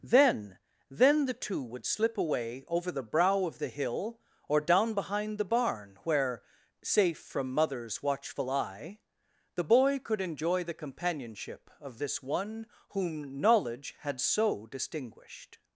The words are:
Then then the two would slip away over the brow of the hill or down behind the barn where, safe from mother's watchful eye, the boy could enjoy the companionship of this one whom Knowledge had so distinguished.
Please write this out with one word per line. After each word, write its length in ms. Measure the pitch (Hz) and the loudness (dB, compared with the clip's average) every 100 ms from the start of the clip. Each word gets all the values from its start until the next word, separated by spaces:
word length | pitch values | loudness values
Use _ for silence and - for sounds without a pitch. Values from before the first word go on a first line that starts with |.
Then 540 | 127 240 285 120 104 - _ _ _ | 6 6 6 2 -6 -14 _ _ _
then 360 | 135 262 302 | 4 6 6
the 80 | 269 | 2
two 300 | - - 175 | -2 -4 -4
would 220 | 123 120 | -4 -6
slip 320 | - - 226 220 | -4 0 0 0
away 480 | 165 135 117 127 - | 0 0 -2 -8 -4
over 240 | 170 175 | -2 -2
the 120 | 139 | -4
brow 420 | 113 156 180 196 | -2 2 4 4
of 140 | 180 131 | -2 -2
the 100 | 143 | -6
hill 500 | 127 127 127 208 233 _ _ - | -2 -2 -2 -4 -10 _ _ 0
or 120 | 151 | 0
down 340 | 147 180 226 | 4 4 4
behind 440 | 202 170 208 214 208 | -2 -2 -4 -2 -4
the 80 | |
barn 540 | 185 233 233 110 101 101 | 0 2 2 -2 -10 -8
where, 380 | 165 147 135 117 _ _ _ _ | 0 2 0 -4 _ _ _ _
safe 360 | - - 185 156 | 0 2 2 0
from 340 | - 147 131 | -6 -4 -2
mother's 500 | 135 156 131 117 - | 0 0 -2 -8 -4
watchful 460 | 143 139 - - 127 | -2 -2 -4 -4 -2
eye, 500 | 135 110 98 147 214 _ _ _ _ _ | 0 -2 -8 -12 -14 _ _ _ _ _
the 80 | - | -6
boy 360 | 160 247 269 277 | 4 6 6 0
could 200 | - 214 | -2 -2
enjoy 440 | 185 143 160 180 | -2 -2 0 0
the 100 | 170 | -2
companionship 960 | 160 143 - 175 160 117 107 - 107 - _ | -6 -8 -4 -4 -2 -8 -10 -10 -12 -14 _
of 180 | 143 117 | -12 -6
this 240 | 139 - | -4 -4
one 460 | 131 160 208 220 220 _ _ | -2 -2 -2 -8 -12 _ _
whom 500 | 196 175 156 139 135 | -4 -2 -4 -6 0
Knowledge 560 | 190 226 127 123 - - | 4 4 2 -6 -10 -6
had 200 | 147 131 | -6 -2
so 460 | - - 220 110 | -2 0 0 -2
distinguished. 920 | 110 135 - 160 123 - - - - - _ | -6 -8 -6 -6 -8 -12 -18 -18 -18 -20 _